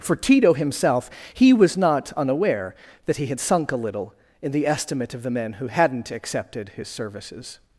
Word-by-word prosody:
For - - 0
Tito 270 -10 +5
himself, 140 -5 -1 0.2
he 260 +1 +7
was 190 -7 +5
not 160 -7 +1
unaware 130 -9 -1 0.3
that - - -1
he 145 -1 -4
had 135 -2 -6
sunk 170 +1 0
a 130 - -3
little 105 -3 -7 0.3
in 145 - -5
the 150 0 -1
estimate 145 -4 -3
of 125 - -11
the 130 - -6
men 115 -2 -5
who 125 +5 -8
hadn't 130 -8 0
accepted - - -8
his - - -13
services. - - -12
140 Hz, 185 wpm, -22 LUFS, 120-165 Hz, 0.3 s, he